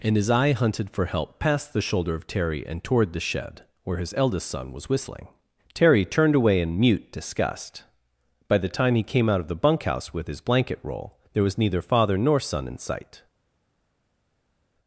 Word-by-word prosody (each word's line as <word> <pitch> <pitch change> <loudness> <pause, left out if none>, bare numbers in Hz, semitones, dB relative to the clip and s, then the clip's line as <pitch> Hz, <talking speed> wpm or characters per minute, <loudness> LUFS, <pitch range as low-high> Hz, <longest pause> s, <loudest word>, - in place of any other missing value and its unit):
And 110 -1 +1
his 105 +3 +2
eye 135 +5 +4
hunted 110 -5 -1
for - - -2
help - - -5
past 145 -1 -1
the 105 - +1
shoulder 85 -4 -1
of 80 - -10
Terry 80 -7 -3
and 85 +3 -9
toward 115 -9 +2
the 85 - -4
shed, 85 - -5 0.2
where 90 -2 -4
his 85 -1 -6
eldest 135 -2 0
son 65 +1 -8
was 70 +2 -13
whistling. 135 0 -4 0.5
Terry 160 - +6
turned 155 - +3
away 110 -9 +5
in 85 +1 -2
mute 115 -5 +3
disgust. - - -5 0.6
By 105 - +5
the 95 -1 -3
time 125 +4 +2
he 110 - +2
came 115 +2 +1
out 100 -3 +3
of 85 - -7
the 85 - -5
bunkhouse 150 - 0
with - - -6
his 75 - -9
blanket 125 +1 +1
roll, - - -10
there 105 - +2
was 100 -1 -1
neither 105 -6 +1
father 110 -4 +2
nor 140 +7 +3
son 75 - -4
in 65 - -11
sight. - - -9
105 Hz, 195 wpm, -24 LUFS, 90-130 Hz, 0.6 s, Terry